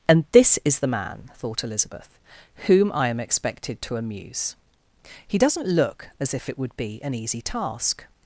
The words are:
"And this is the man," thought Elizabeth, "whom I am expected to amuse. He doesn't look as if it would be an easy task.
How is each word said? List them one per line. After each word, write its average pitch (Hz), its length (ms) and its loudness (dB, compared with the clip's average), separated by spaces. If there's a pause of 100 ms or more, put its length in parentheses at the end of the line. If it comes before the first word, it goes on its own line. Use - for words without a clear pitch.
"And 160 240 6
this - 340 8
is 147 140 0
the 135 80 -2
man," 107 500 -6
thought 113 260 -6
Elizabeth, - 460 -6 (580)
"whom 196 260 6
I 139 140 0
am 117 120 -2
expected - 640 -6
to - 120 -6
amuse. 113 600 -8 (720)
He 202 100 -2
doesn't 247 300 2
look 160 420 0 (100)
as 139 140 -4
if 131 160 -6
it 139 100 -8
would 127 180 -6
be 110 280 -8
an 143 100 -6
easy 113 280 -6
task. 143 600 -6 (240)